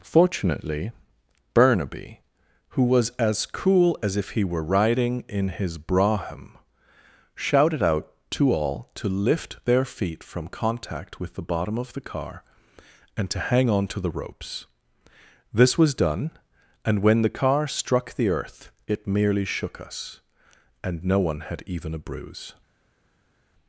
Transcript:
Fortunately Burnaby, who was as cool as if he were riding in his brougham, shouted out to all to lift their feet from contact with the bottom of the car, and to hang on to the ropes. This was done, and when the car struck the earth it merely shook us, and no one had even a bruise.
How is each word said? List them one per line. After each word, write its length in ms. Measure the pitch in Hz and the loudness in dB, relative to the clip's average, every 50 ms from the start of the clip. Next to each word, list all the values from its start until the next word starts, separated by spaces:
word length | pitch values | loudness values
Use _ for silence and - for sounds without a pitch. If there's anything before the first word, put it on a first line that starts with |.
Fortunately 880 | _ - - 160 180 175 - - - 90 76 - - 76 76 76 82 113 - - - _ _ _ _ _ _ _ _ _ _ | _ 4 4 6 6 6 2 0 0 0 0 0 -4 -6 -4 -4 -6 -8 -10 -14 -20 _ _ _ _ _ _ _ _ _ _
Burnaby, 680 | 117 127 131 120 92 73 65 - - 50 - 113 _ _ _ _ _ _ _ _ _ _ _ | 6 6 6 6 2 0 -4 -8 -12 -12 -14 -18 _ _ _ _ _ _ _ _ _ _ _
who 140 | - - 123 | -2 0 2
was 260 | 123 127 127 113 - | 4 4 2 2 0
as 340 | - - 120 107 107 - - | -2 0 0 0 0 -2 -6
cool 520 | - - - - 190 196 185 175 175 160 - | -8 -8 -2 2 4 4 6 4 4 2 0
as 140 | - 101 95 | -2 -2 -2
if 160 | 101 98 - | -2 -4 -2
he 120 | - 113 101 | -2 -2 0
were 200 | 87 87 82 78 | 0 0 -4 -2
riding 600 | 78 95 98 107 113 117 127 120 120 123 123 - | 2 2 2 4 4 2 2 0 0 -2 -4 -6
in 220 | - - 101 95 95 | -6 -4 -2 -2 -2
his 280 | 82 - 101 87 82 | -2 -4 -4 -4 -6
brougham, 800 | 78 73 - 90 92 98 104 110 101 90 - 78 80 - - - - _ _ _ _ _ _ _ _ _ _ _ _ _ _ _ | -8 -4 0 2 4 4 4 2 -2 -4 -8 -10 -14 -16 -18 -20 -20 _ _ _ _ _ _ _ _ _ _ _ _ _ _ _
shouted 480 | - - - - 139 147 165 165 131 104 | -8 -4 2 4 4 4 4 2 2 2
out 280 | 85 80 78 - _ _ _ _ _ | 2 2 0 -2 _ _ _ _ _
to 220 | - - 147 135 98 | 0 2 4 4 4
all 360 | 78 76 69 71 - 120 _ _ | 2 0 -2 -2 -4 -10 _ _
to 140 | - - 98 | -6 -4 -2
lift 540 | 95 98 101 113 156 165 - - - - _ | -2 0 0 0 0 -2 -4 -14 -18 -6 _
their 180 | 120 123 127 131 | 2 2 2 0
feet 400 | - - - 107 87 82 - - | -2 -4 -4 -4 -4 -4 -10 -16
from 240 | - - 90 80 | -10 -10 -10 -10
contact 720 | 80 - - 117 110 117 117 - - 82 71 - - - - | -8 -8 -4 -2 -2 -2 -4 -8 -10 -10 -10 -10 -12 -10 -10
with 160 | 90 - _ | -10 -8 _
the 60 | - | -10
bottom 360 | 82 - 85 82 87 101 107 | -6 -4 -2 -2 -2 -2 -4
of 160 | 117 123 - - | -6 -6 -6 -10
the 80 | - | -12
car, 420 | - - - 80 73 - - - _ _ _ _ _ _ _ - - - - _ _ _ _ | -10 -8 -8 -8 -8 -8 -12 -14 _ _ _ _ _ _ _ -20 -20 -20 -20 _ _ _ _
and 120 | - 95 90 | -4 -4 -4
to 100 | - 92 | -4 -6
hang 300 | - - 123 127 131 120 | -2 2 2 2 4 4
on 180 | 104 98 98 | 2 2 0
to 120 | 95 - 101 | -2 -4 -4
the 120 | 90 87 | -4 -4
ropes. 540 | - 80 - - - _ - - - - - _ _ _ _ _ _ _ _ - _ - - - _ _ _ _ - | -4 -4 -8 -8 -12 _ -14 -14 -14 -14 -16 _ _ _ _ _ _ _ _ -20 _ -20 -20 -20 _ _ _ _ 4
This 240 | 104 123 127 - | 6 6 6 6
was 160 | - 160 151 135 | 4 4 2 4
done, 380 | - 98 80 76 85 135 160 - - _ _ _ _ _ _ _ _ _ | 0 0 0 2 -2 -4 -6 -8 -12 _ _ _ _ _ _ _ _ _
and 180 | 113 107 101 98 | 0 0 4 4
when 180 | 107 110 117 | 4 4 4
the 140 | 110 107 - | 2 0 0
car 320 | - 135 131 135 147 151 | 0 0 2 2 0 -2
struck 480 | 139 - - - - 127 123 - - - | -4 -6 -6 -2 0 0 0 0 -4 -4
the 140 | - 120 101 | 0 0 2
earth 420 | 85 71 55 - - - - - _ _ _ | 2 0 -2 -6 -14 -20 -20 -20 _ _ _
it 200 | - 107 - _ | -4 -4 -4 _
merely 380 | 101 98 104 104 104 101 101 98 | -2 0 2 2 4 2 2 0
shook 340 | - - - - 87 - - | -2 -4 -6 -6 -8 -8 -12
us, 420 | - - - - - - - - _ _ _ _ _ _ _ _ _ _ _ _ - | -14 -12 -12 -12 -12 -14 -16 -20 _ _ _ _ _ _ _ _ _ _ _ _ -6
and 200 | 92 87 80 87 | -6 -4 -2 0
no 160 | 92 95 98 | 2 2 2
one 220 | 95 80 76 80 | 2 0 -2 -4
had 220 | 82 - 85 78 - | -6 -8 -8 -8 -6
even 280 | - 90 82 - 80 80 | -8 -8 -6 -4 -6 -6
a 60 | 80 | -6
bruise. 560 | - - 69 65 - - - - - - - _ _ _ _ _ _ _ _ _ _ _ _ _ _ _ _ _ _ _ _ _ _ | -8 -8 -8 -8 -10 -12 -14 -16 -16 -18 -20 _ _ _ _ _ _ _ _ _ _ _ _ _ _ _ _ _ _ _ _ _ _